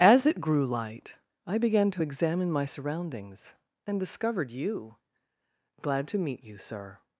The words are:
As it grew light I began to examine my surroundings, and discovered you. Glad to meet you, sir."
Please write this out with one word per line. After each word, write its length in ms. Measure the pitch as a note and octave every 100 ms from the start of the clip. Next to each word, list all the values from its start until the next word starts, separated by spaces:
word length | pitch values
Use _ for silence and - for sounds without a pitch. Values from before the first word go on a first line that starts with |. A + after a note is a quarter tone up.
As 240 | F3+ B3+
it 160 | C4 -
grew 240 | D#3 D3+
light 480 | C3 A#2+ A2 A2+ - - _ _
I 140 | - G#3+
began 320 | A3+ G#3 G3+
to 120 | F3+
examine 520 | D3+ C#3+ D#3+ F3 F3+
my 140 | D3+
surroundings, 920 | C#3 - C#3 D#3+ F3 A#2+ G2+ F#2+ - _ _ _ -
and 120 | G3+
discovered 520 | F#3 - A3+ A3 C3
you. 460 | B2 E3+ G#3+ A2 G#2+ _ _ _ _ _ _ _ _
Glad 260 | D3 C#3 C#3+
to 100 | G3+
meet 260 | E3 B2+
you, 140 | A2 G#2
sir." 400 | - G#2 G2 G2 _